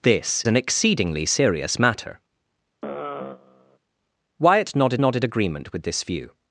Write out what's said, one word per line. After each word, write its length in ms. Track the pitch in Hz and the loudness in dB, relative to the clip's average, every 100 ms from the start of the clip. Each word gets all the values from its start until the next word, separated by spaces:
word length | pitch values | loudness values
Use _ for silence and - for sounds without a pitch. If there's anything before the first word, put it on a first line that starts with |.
"This 440 | 127 98 - - 117 | 4 2 0 -2 2
an 100 | 117 | 0
exceedingly 680 | - - 220 160 87 76 | 0 0 2 2 0 -2
serious 540 | 78 - 131 80 69 - | -2 2 2 0 -4 2
matter." 400 | 120 104 - 90 _ _ _ _ _ _ - 143 143 143 135 127 131 127 131 131 _ _ _ _ _ _ | 2 2 -12 -18 _ _ _ _ _ _ -12 -10 -10 -10 -12 -14 _ _ _ _ _ _ _ _ _ _
Wyatt 380 | 160 185 - 143 | 4 4 2 2
nodded 260 | 131 123 | 2 4
nodded 260 | 135 123 | 2 2
agreement 480 | 117 113 98 73 67 | -2 0 -2 -2 -8
with 120 | 107 | -8
this 180 | - - | -6 -6
view. 300 | - 85 120 _ _ | -6 -6 -6 _ _